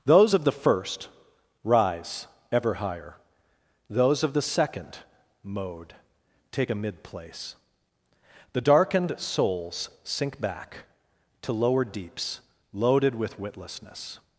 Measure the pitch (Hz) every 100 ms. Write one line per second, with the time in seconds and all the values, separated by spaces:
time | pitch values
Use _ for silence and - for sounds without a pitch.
0 | - 170 214 196 143 - 143 98 92 -
1 | - _ _ _ _ _ 107 117 98 85
2 | 82 - - _ _ 120 117 98 101 87
3 | 78 - _ _ _ _ _ _ _ 110
4 | 127 147 147 147 - - 151 - - -
5 | - _ _ _ 98 101 95 85 82 -
6 | _ _ _ _ _ - 131 104 104 90
7 | - 92 85 - - - _ _ _ _
8 | _ _ _ - - 127 117 147 185 185
9 | 175 - - - 113 90 85 - - _
10 | - - 139 - 104 85 - - - _
11 | _ _ _ _ - 110 120 131 120 101
12 | 85 - - - _ _ _ 101 120 135
13 | 139 117 107 - 101 98 90 - 101 -
14 | - - _